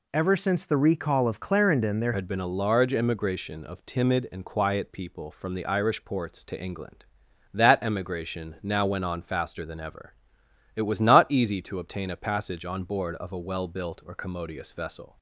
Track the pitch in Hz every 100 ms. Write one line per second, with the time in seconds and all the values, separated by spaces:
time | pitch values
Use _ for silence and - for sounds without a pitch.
0 | _ 156 165 190 196 180 - 143 151 165
1 | 151 139 120 107 - 202 208 143 107 104
2 | 120 101 92 95 92 92 101 117 127 123
3 | 120 110 101 92 - 80 76 - - 131
4 | 127 127 123 95 92 - 101 101 92 -
5 | 87 - 76 - 92 92 82 101 107 104
6 | - 98 82 - - - 92 82 - -
7 | - _ _ _ _ 101 117 135 113 104
8 | 92 85 82 85 80 - 101 104 98 98
9 | 90 85 - 90 82 - 80 80 80 -
10 | - _ _ _ _ _ _ - 104 98
11 | 110 143 - 139 113 98 - 95 85 101
12 | 95 87 107 104 - 87 87 92 90 101
13 | 87 82 90 92 85 92 92 90 87 82
14 | - 87 95 87 87 73 - - 80 -
15 | - _